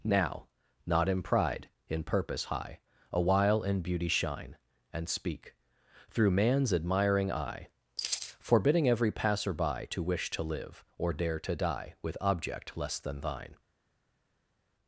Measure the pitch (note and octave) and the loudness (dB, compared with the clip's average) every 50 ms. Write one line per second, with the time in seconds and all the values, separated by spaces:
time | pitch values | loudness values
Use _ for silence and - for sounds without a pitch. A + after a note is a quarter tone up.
0 | - A2 G2 G2 F2 C#2+ - - - _ _ _ _ _ _ _ _ - E2 E2 | 0 2 2 2 2 0 -4 -8 -12 _ _ _ _ _ _ _ _ 0 2 2
1 | E2+ F#2 F#2+ F#2 F#2 - A#2+ A2 F2 C#2+ A#1+ - - - _ _ _ _ D#2+ D#2+ | 4 2 0 0 0 2 2 2 2 2 -2 -4 -10 -16 _ _ _ _ -4 -4
2 | D#2 - - G2 F2+ - C2 - - - - - - - - - _ _ _ _ | -2 0 -2 -2 -2 -2 -6 -8 -4 -4 -4 -6 -6 -8 -12 -16 _ _ _ _
3 | _ _ - F2+ F2 F2+ F#2+ G2 G2+ G2+ G#2+ A2 - G2+ G2+ F#2+ E2 F2+ F2+ E2+ | _ _ -2 0 2 4 4 4 6 4 4 2 2 0 0 0 0 -2 -2 -2
4 | E2+ E2+ - - - D#2 C#2+ - - - - _ _ _ _ _ _ _ - E2+ | 0 -2 0 -2 -2 -2 -4 -6 -10 -14 -14 _ _ _ _ _ _ _ -8 -6
5 | E2+ D#2+ - - _ F#2 D#2 - - - _ _ _ _ _ _ _ _ - - | -6 -4 -6 -4 _ -4 -6 -6 -10 -20 _ _ _ _ _ _ _ _ -20 -20
6 | - - - A#2 A2 G2+ F2+ F#2+ G#2+ A#2 C3 C#3 C#3 A2 G2 D#2+ D#2+ F2 F#2 G2 | -20 -8 2 4 4 6 6 6 4 4 4 2 2 2 2 0 2 2 2 4
7 | G2+ G2+ G2 G2 G2 G2 A#1+ - D2 - - - E2 - _ _ _ _ _ - | 4 4 4 2 2 0 0 -2 -2 -4 -6 -10 -12 -16 _ _ _ _ _ -8
8 | - - - - - - - _ - - - A2 G2 D3 D#3 F3 D3+ B2+ A#2+ G#2+ | -4 -4 -4 -6 -6 -14 -14 _ 2 4 4 4 6 4 4 4 4 4 4 4
9 | A#2+ G#2+ - - - G#2+ G#2 G#2 - G2+ E2 D#2 E2 D2+ C2+ A1+ A1 - - F#2+ | 2 0 0 0 0 0 0 2 -2 -4 -2 0 0 0 0 -4 -6 -6 -4 -2
10 | E2 F2 F2+ E2+ - - - - E2 D#2+ D#2 C#2+ - - - - - _ _ - | 0 0 -2 -2 -2 -6 -4 -4 -4 -4 -4 -4 -6 -10 -14 -20 -20 _ _ -4
11 | E2+ F2 D#2+ D#2+ E2+ E2 D#2+ D#2 - - F2 - F#2 E2+ C#2+ A1 G1+ - - _ | -2 -2 0 0 -2 -2 -2 -4 -4 -4 -2 -2 -2 -2 -2 -4 -8 -12 -14 _
12 | - E2 D2+ - - G2 G2 E2 - - - - - - - E2 D2 C#2 - - | -8 -6 -6 0 0 0 0 0 -2 -6 -6 -8 -10 -10 -6 -6 -6 -6 -6 -6
13 | - C#2+ C#2 C#2+ C#2 D2+ C#2+ A#1 G1+ G1+ - - _ _ _ _ _ _ _ _ | -6 -6 -6 -4 -4 -4 -4 -6 -10 -14 -18 -20 _ _ _ _ _ _ _ _
14 | _ _ _ _ _ _ _ _ _ _ _ _ _ _ _ _ _ | _ _ _ _ _ _ _ _ _ _ _ _ _ _ _ _ _